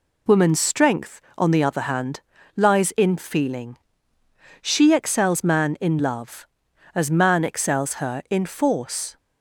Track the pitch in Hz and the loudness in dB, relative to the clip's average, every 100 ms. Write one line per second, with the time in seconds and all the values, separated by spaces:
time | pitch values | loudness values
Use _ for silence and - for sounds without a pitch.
0 | _ _ - 202 175 160 - - 294 180 | _ _ 2 4 4 2 -2 0 0 0
1 | - - _ - 170 160 143 139 127 127 | -8 -20 _ -2 2 2 0 -2 -6 -4
2 | 127 143 _ _ - - 202 196 190 - | -6 -10 _ _ -12 2 4 4 0 0
3 | 190 175 - 160 135 127 120 123 _ _ | 0 0 -4 -4 -4 -6 -12 -18 _ _
4 | _ _ _ _ - - - - 302 320 | _ _ _ _ -20 -14 -6 2 4 4
5 | - - 190 170 175 156 151 151 180 156 | 0 0 0 0 0 2 0 -2 -2 0
6 | 143 117 117 - - _ _ _ - 180 | -2 -4 -12 -20 -20 _ _ _ -10 -6
7 | 147 160 185 180 160 - - 139 135 - | -2 2 2 2 -2 -4 -2 -2 -2 -6
8 | 131 127 - 190 185 - 285 170 120 - | -6 -8 -4 -4 -4 -2 -2 -2 -6 -10
9 | - - _ _ | -10 -16 _ _